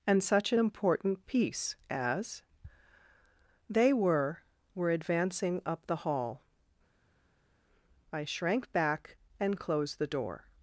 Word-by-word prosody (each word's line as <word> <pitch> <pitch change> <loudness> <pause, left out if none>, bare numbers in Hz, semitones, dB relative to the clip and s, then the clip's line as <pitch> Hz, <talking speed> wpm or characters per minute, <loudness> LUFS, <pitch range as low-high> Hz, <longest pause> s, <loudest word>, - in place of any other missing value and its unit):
And 195 -1 +6
such 205 +2 +3
an 230 -1 +5
important 195 -3 +1
piece 250 -3 0
as" - - -2 1.3
They 230 +5 +6
were 170 - +2 0.3
were 175 -2 +1
advancing 175 +2 0
up 165 0 -5
the 170 -2 -2
hall. 130 -7 -2 1.7
I 155 -1 -3
shrank 185 - -1
back 155 -5 0 0.2
and 200 -1 0
closed 150 -3 -2
the 150 - 0
door. - - -5
180 Hz, 115 wpm, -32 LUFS, 160-200 Hz, 1.7 s, And